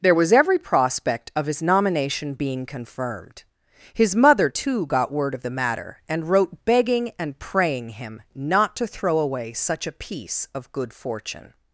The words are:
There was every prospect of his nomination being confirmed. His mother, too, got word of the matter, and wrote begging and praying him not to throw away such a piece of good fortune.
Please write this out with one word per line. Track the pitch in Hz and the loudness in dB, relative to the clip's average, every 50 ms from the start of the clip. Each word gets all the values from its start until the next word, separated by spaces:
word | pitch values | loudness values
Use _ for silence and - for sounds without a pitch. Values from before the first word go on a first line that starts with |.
There | 185 185 175 | 6 6 6
was | 165 170 160 214 | 6 6 6 6
every | 262 302 370 381 | 6 6 4 2
prospect | - - - - 139 160 156 - - _ 143 117 - _ - _ | 0 0 2 2 2 2 2 0 -2 _ -2 -4 -4 _ -6 _
of | 151 147 | -4 -2
his | 147 151 - | -2 -4 -2
nomination | 160 170 185 196 202 196 175 151 135 139 - - 156 147 135 | 2 4 4 4 4 2 2 0 0 -2 -4 -6 -6 -8 -6
being | 117 147 135 131 131 131 | -4 -4 -4 -4 -6 -6
confirmed. | - - 127 120 - - - 127 123 110 92 85 - - - _ _ _ _ _ _ _ _ - - _ | -8 -10 -10 -12 -10 -8 -6 -6 -6 -6 -8 -12 -16 -20 -20 _ _ _ _ _ _ _ _ -20 -12 _
His | - 226 196 175 | 2 2 2 4
mother, | 226 254 294 285 208 175 | 6 6 6 8 6 4
too, | 135 - - - 277 262 226 165 | 0 0 -4 -4 -2 -2 -2 -2
got | 135 139 127 127 - | 0 0 0 0 -2
word | 139 147 143 139 135 | -2 -2 -2 -2 -4
of | 127 | -6
the | - 123 | -6 -6
matter, | 127 131 127 120 117 - - 92 - _ _ | -4 -2 -2 -2 -2 -4 -8 -14 -16 _ _
and | - 156 165 160 160 | -6 -6 -4 0 2
wrote | 185 196 196 - - - _ | 2 2 2 2 -4 -6 _
begging | - 233 247 240 240 247 240 240 233 _ | 2 4 4 4 2 0 -2 -2 -6 _
and | - 170 151 139 | -6 -8 -8 -8
praying | _ - - - 190 180 160 139 123 117 113 | _ -16 -2 0 0 2 2 0 -4 -8 -10
him | 107 104 131 110 110 107 - _ _ | -14 -14 -14 -14 -14 -16 -20 _ _
not | 135 135 151 180 202 214 185 _ | -8 -4 0 2 2 2 0 _
to | - 247 | -8 -8
throw | 208 - - - 185 160 | -8 -6 -4 -2 0 0
away | 160 151 139 135 127 117 113 | 0 0 -2 -4 -6 -8 -8
such | 117 - - - 165 - - | -8 -8 -4 -4 -4 -4 -6
a | 165 | -10
piece | - _ - - 208 143 98 - - - - _ - | -10 _ -12 -10 -10 -10 -8 -8 -8 -8 -8 _ -10
of | - 127 _ | -12 -12 _
good | - 139 127 113 - | -8 -8 -8 -8 -10
fortune. | - - 131 113 107 _ - - 76 - - _ _ _ _ | -12 -8 -8 -8 -8 _ -12 -12 -12 -16 -20 _ _ _ _